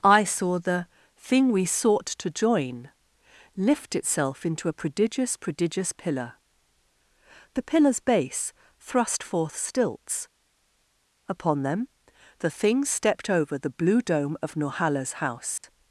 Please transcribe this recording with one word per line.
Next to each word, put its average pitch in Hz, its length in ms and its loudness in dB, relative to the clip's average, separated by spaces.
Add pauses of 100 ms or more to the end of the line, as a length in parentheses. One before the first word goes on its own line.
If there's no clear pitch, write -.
I 202 200 8
saw 180 360 -2
the 180 280 -2 (280)
Thing 262 360 2
we 190 140 4
sought - 420 2
to - 240 -6
join 139 580 0 (640)
lift 214 400 0
itself 143 480 -2
into 165 240 -2
a 156 60 -2
prodigious 220 640 -2
prodigious 170 540 -4
pillar; 131 420 -6 (1200)
the 262 80 -2
pillar's 285 380 4
base - 540 0 (260)
thrust - 420 -2
forth 160 340 -2
stilts; - 720 -4 (1000)
upon 151 320 0
them 160 260 -2 (520)
the 170 100 -2
Thing 226 360 2
stepped - 440 -2
over 156 300 0
the 135 160 -6
blue 196 260 2
dome 147 400 0
of - 140 -8
Norhala's 139 680 -2
house. - 480 -6 (220)